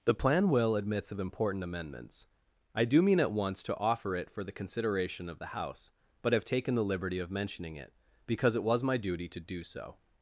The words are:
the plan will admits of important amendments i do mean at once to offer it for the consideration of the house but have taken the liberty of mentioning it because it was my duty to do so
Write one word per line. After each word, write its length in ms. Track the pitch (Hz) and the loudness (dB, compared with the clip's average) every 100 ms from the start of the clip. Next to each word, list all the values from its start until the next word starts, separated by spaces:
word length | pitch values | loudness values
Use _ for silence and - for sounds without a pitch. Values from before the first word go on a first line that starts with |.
the 80 | - | 2
plan 340 | 113 131 160 202 | 2 2 4 4
will 260 | 127 113 | 4 4
admits 360 | 104 101 104 - | 2 0 -2 -4
of 80 | 98 | -6
important 440 | 92 - 107 98 | -6 0 -2 0
amendments 640 | 90 87 80 62 58 - - _ _ _ _ | -4 -6 -6 -10 -12 -16 -18 _ _ _ _
i 120 | 110 | 0
do 180 | 120 143 | 6 6
mean 160 | 190 185 | 8 6
at 120 | 127 | 4
once 300 | 104 95 92 | 2 0 -2
to 140 | - - | -4 0
offer 380 | 110 113 101 | 0 0 0
it 160 | 90 - | -4 -4
for 120 | - | -6
the 80 | 95 | -8
consideration 800 | - 95 - 110 95 90 - 87 | -6 -6 -2 0 0 0 -4 -8
of 120 | 82 | -8
the 80 | 82 | -8
house 440 | - 78 - - _ _ _ | -6 -6 -8 -16 _ _ _
but 100 | 120 | 0
have 140 | 117 - | 0 2
taken 300 | 131 127 120 | -2 0 0
the 80 | |
liberty 360 | 101 95 92 90 | 2 0 -2 -4
of 100 | 87 | -2
mentioning 460 | 98 101 - 85 78 | -4 -4 -6 -10 -10
it 160 | 67 _ _ _ - | -14 _ _ _ -4
because 300 | 113 123 110 | 2 2 2
it 80 | |
was 180 | 104 120 | 2 2
my 140 | 131 127 | 2 -2
duty 320 | 98 85 87 | -2 -4 -6
to 120 | 90 | -10
do 220 | 82 90 | -8 -10
so 340 | 85 - - - _ _ | -8 -12 -12 -16 _ _